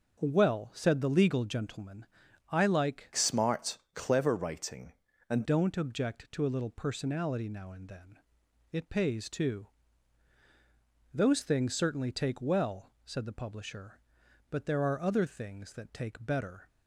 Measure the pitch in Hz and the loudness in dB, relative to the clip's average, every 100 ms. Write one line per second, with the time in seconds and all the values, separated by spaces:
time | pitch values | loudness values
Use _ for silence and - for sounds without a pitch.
0 | _ _ 147 156 196 110 104 - 175 147 | _ _ 2 6 6 4 -6 0 2 4
1 | 135 147 196 139 110 120 107 - 98 98 | 4 6 6 4 -2 -4 -6 -8 -12 -14
2 | - _ - _ _ 160 202 170 143 139 | -18 _ -20 _ _ 2 4 4 2 -2
3 | - - - 113 113 117 - - _ - | -6 -2 0 4 4 2 -2 -10 _ -10
4 | - 131 143 110 85 80 - 65 64 _ | 2 4 4 2 -2 -6 -8 -10 -16 _
5 | _ _ _ 120 113 156 185 180 147 117 | _ _ _ 0 2 2 2 0 -4 -2
6 | 120 - - - 143 127 120 - 147 - | -4 -4 -12 -2 -2 0 -4 -4 -6 -4
7 | 135 151 170 123 110 104 95 92 95 95 | -4 -2 -2 -2 -4 -8 -10 -12 -14 -14
8 | 92 101 _ _ _ _ _ 165 - 208 | -18 -20 _ _ _ _ _ -8 -2 0
9 | 175 113 - - 151 104 101 _ _ _ | 0 0 -8 -2 0 -2 -10 _ _ _
10 | _ _ _ _ _ _ _ _ _ _ | _ _ _ _ _ _ _ _ _ _
11 | _ 127 226 285 - 139 127 - 165 147 | _ 2 4 4 2 2 2 0 0 0
12 | 127 - 139 127 127 190 127 95 - _ | -4 -2 -2 -2 0 0 0 -4 -14 _
13 | - 135 113 - 117 107 - 104 98 - | -10 -8 -8 -8 -10 -8 -12 -12 -16 -20
14 | _ _ _ _ _ 147 - 147 143 139 | _ _ _ _ _ -6 0 2 2 2
15 | 180 208 175 - 104 98 98 - 110 - | 0 2 0 -4 -10 -10 -12 -14 -14 -8
16 | 117 - 117 143 98 92 - _ | -8 -6 -2 -2 -2 -12 -20 _